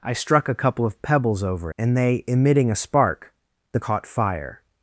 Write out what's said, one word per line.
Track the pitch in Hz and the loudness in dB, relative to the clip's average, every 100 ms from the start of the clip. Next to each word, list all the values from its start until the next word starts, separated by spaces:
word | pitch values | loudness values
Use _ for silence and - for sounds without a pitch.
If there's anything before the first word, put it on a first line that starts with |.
I | - | -6
struck | 123 - 151 - | -6 2 2 2
a | |
couple | 123 131 - | -2 -2 -2
of | 117 - | -4 -4
pebbles | - 151 120 101 | -2 0 0 -2
over | 98 90 82 78 | -4 -4 -8 -4
and | 117 123 | 0 2
they | 123 123 - | 2 0 0
emitting | 127 139 143 120 | 2 4 4 2
a | 107 | -2
spark, | - 143 113 76 - _ _ _ _ | 0 2 2 0 -12 _ _ _ _
the | 113 | -4
caught | - 107 - | -2 -4 -4
fire. | - 104 85 69 - _ _ | -2 -2 -2 -8 -14 _ _